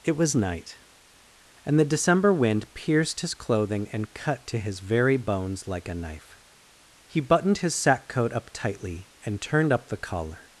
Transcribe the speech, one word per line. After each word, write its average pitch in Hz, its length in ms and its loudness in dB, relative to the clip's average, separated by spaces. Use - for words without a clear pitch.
It 160 140 0
was 156 180 2
night, 92 440 -2
and 147 160 2
the 156 60 6
December 180 480 4
wind 110 400 2
pierced 156 460 0
his - 160 -6
clothing 107 560 -2
and 110 240 -6
cut - 320 -6
to 117 100 -6
his 98 220 -6
very 120 360 2
bones 98 520 -4
like 90 200 -6
a 87 60 -8
knife. 80 460 -10
He - 140 -4
buttoned 165 400 2
his 170 160 -2
sack - 320 2
coat 117 260 0
up - 180 -6
tightly 95 580 -6
and 104 140 -4
turned 151 320 0
up 120 180 0
the 104 80 -6
collar. 82 520 -8